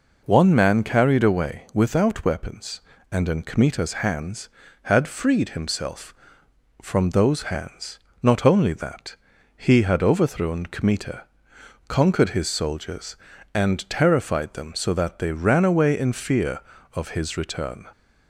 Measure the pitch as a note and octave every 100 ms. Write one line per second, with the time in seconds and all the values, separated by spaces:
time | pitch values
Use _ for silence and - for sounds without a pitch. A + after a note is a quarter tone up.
0 | _ _ - G#2+ F#3 C#3 G2 G#2+ G#2+ A#2+
1 | C3 C3+ A2 F2+ D2+ - - G#2 A2+ D#3+
2 | G#3+ - F#2 D#2+ - - - - _ -
3 | _ F#2 F2 D#2+ - - C#3 - E2 -
4 | G#2+ D#2 D#2+ G2 - _ - _ - G#2
5 | D3+ - C4 B3+ A#2+ - D#2 - C#2 -
6 | - _ - _ _ _ _ _ - G2
7 | F#2 F#2+ A2+ D3 - E2 E2 - - -
8 | _ _ A#2+ A#2+ C3+ G3 A#2+ D#2 C2+ -
9 | - - _ _ _ _ - B2 G2 F2+
10 | F2 F3+ E3 - E2+ E2 F2 - G#2 G#2
11 | - - - _ _ - - _ _ -
12 | E3 F3+ A2+ F#2 D#2+ - D#2 D2+ - -
13 | - - - - - G#2 G2 F#2 - -
14 | E3 D#3 - D#2+ D2+ - D#2 - - F2+
15 | E2+ - E2+ D#2 F2+ D3 F#3+ E3+ D3+ D3
16 | C3 - - C3 D2+ B1 _ - _ -
17 | D#2 F2 D#2+ - D#2+ - C#2 B1 - _
18 | _ _